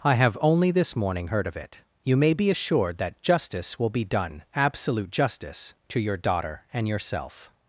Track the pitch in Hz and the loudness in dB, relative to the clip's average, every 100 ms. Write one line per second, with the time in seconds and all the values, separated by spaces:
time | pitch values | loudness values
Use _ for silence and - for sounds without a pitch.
0 | 147 120 123 101 151 165 180 180 170 120 | 4 6 4 4 2 4 4 2 0 0
1 | 98 90 87 107 98 82 - - _ _ | -2 -2 -2 -2 -2 -8 -14 -18 _ _
2 | - 131 151 156 202 180 - 123 90 85 | 0 4 4 4 2 0 0 0 0 -2
3 | 87 - - 175 - 92 - - 117 120 | -6 -4 2 2 0 -6 -6 -2 -2 -2
4 | 101 107 85 76 - 143 143 - - 110 | -2 -2 -2 -10 -10 -2 -2 -2 -2 -2
5 | 92 - 135 - 73 - - _ _ 123 | -2 0 0 -2 -8 -8 -8 _ _ -4
6 | 104 95 101 87 80 78 _ 123 110 104 | -2 -2 -2 -2 -4 -10 _ -4 -4 -4
7 | - 85 67 - - _ | -4 -6 -8 -16 -20 _